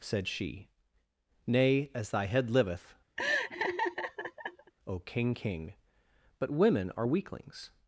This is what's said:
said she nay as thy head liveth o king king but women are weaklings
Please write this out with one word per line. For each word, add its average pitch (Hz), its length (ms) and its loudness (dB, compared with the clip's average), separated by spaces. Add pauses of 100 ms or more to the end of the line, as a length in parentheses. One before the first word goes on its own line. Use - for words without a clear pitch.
said 98 240 0
she - 400 -6 (800)
nay 131 460 4
as 110 160 -6
thy 101 160 0
head 120 240 2
liveth 113 460 2 (1900)
o 98 120 -4
king 120 360 0
king 90 400 -6 (640)
but 135 120 -2
women 147 420 4
are 117 140 -2
weaklings - 680 -4 (160)